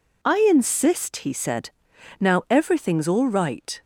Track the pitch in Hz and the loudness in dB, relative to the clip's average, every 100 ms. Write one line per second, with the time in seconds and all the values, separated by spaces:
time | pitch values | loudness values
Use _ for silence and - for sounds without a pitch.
0 | _ _ 262 381 427 311 - - 302 359 | _ _ -2 2 4 4 2 0 0 0
1 | - - 143 131 - 117 - _ _ _ | -6 -8 -8 -6 -4 -6 -8 _ _ _
2 | - - 190 180 - 254 - 349 - 160 | -20 -2 0 0 2 0 2 -2 0 -2
3 | 151 196 269 196 160 117 - - | 0 0 0 0 -2 -6 -12 -16